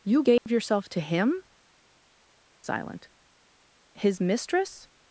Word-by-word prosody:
You 250 Hz, +10 st, +4 dB
gave 240 Hz, -4 st, +4 dB
yourself 215 Hz, -4 st, +1 dB
to 175 Hz, -, -3 dB
him?' 195 Hz, -, 0 dB, 1.2 s
Silent. -, -, -7 dB, 0.9 s
'His 200 Hz, -3 st, 0 dB
mistress? 245 Hz, -, -1 dB
225 Hz, 95 wpm, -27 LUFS, 195-265 Hz, 1.2 s, You